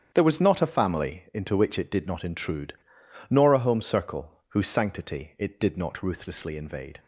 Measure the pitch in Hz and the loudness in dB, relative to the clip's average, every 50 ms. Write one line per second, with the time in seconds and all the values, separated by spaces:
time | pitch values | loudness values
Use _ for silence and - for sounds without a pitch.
0 | _ _ _ 175 165 160 151 - 180 196 196 - 165 151 - 135 110 92 85 78 | _ _ _ 4 4 4 4 4 4 4 4 4 0 0 2 0 2 2 2 0
1 | 73 67 76 90 - - - 107 92 - 104 95 104 - - - 87 - - 98 | -2 -4 -4 -12 -18 -10 -8 -8 -4 -2 2 2 2 2 0 -6 -4 -2 -4 -4
2 | 76 95 87 85 - 87 85 - - - 80 73 71 73 - _ _ _ _ _ | -2 -4 -8 -6 -6 -8 -6 -6 -6 -6 -6 -6 -8 -12 -14 _ _ _ _ _
3 | _ _ - - - _ 127 139 143 147 139 131 120 127 117 113 107 - - 101 | _ _ -20 -20 -6 _ 4 6 6 6 6 6 4 2 0 2 0 0 0 0
4 | - - 87 71 71 - _ _ _ _ - 104 95 - - 123 110 101 - - | -2 -2 -10 -10 -10 -12 _ _ _ _ -2 0 0 2 2 0 0 0 -4 -8
5 | - - - 71 67 - _ - 104 90 - _ 110 98 78 92 87 78 - - | -8 -8 -8 -8 -10 -12 _ -6 -6 -6 -4 _ -2 -2 0 -2 -6 -6 -6 -6
6 | - 92 85 - - - - - - 82 78 76 76 76 - 69 65 69 73 - | -6 -6 -6 -6 -8 -8 -8 -6 -6 -6 -8 -8 -10 -10 -10 -12 -12 -12 -16 -18
7 | _ | _